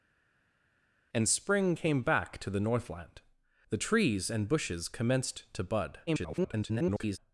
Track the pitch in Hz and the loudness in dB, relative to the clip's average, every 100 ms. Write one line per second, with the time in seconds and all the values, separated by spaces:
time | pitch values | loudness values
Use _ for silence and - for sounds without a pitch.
0 | _ _ _ _ _ _ _ _ _ _ | _ _ _ _ _ _ _ _ _ _
1 | _ 117 110 - - 202 190 165 165 143 | _ 0 2 0 2 2 4 2 2 2
2 | 120 135 87 - - 98 107 120 - 82 | 4 2 0 -8 -4 0 0 0 -2 -12
3 | 82 - _ _ _ _ _ 107 - 226 | -14 -20 _ _ _ _ _ -4 2 4
4 | 180 101 90 113 104 151 - 85 80 - | 4 2 0 -2 0 0 0 -6 -6 -2
5 | 117 131 127 - - - 92 107 80 - | 2 2 0 -10 -12 -8 -2 -2 -2 -6
6 | - 156 87 - 185 110 107 113 175 190 | -4 -2 -2 -2 -2 -2 -2 0 0 0
7 | 107 95 _ | -2 -6 _